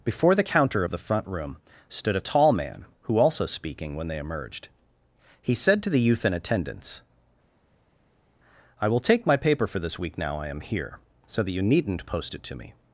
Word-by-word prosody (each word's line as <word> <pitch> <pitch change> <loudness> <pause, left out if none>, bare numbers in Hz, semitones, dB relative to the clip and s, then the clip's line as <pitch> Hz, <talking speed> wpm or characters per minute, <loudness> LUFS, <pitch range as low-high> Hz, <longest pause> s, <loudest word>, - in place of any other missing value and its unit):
Before 160 - +4
the 205 +1 +3
counter 140 - +2
of 85 - -1
the 85 - -5
front 110 +3 -2
room 80 -8 -8 0.3
stood - - -2
a - - +1
tall - - +5
man, - - -4 0.2
who - - -1
also - - +4
speaking, 75 -2 -6
when 80 +1 -6
they 80 -1 -6
emerged. 75 -2 -8 0.7
He 125 - 0
said 195 - +6
to 205 - -1
the 135 - +3
youth 115 -1 +2
in 100 - +2
attendance, 85 - -3 1.8
'I 105 - +2
will 120 +2 +2
take 230 - +3
my 145 -2 +6
paper 140 -5 +2
for 100 - -5
this 85 -1 -3
week 85 -3 -7
now 75 0 -4
I 75 - -7
am 75 +1 -8
here, - - -6 0.3
so 110 - -2
that 95 - -5
you 95 +1 -3
needn't 105 - +1
post - - -5
it - - -14
to - - -7
me. - - -16
105 Hz, 205 wpm, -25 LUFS, -, 1.8 s, said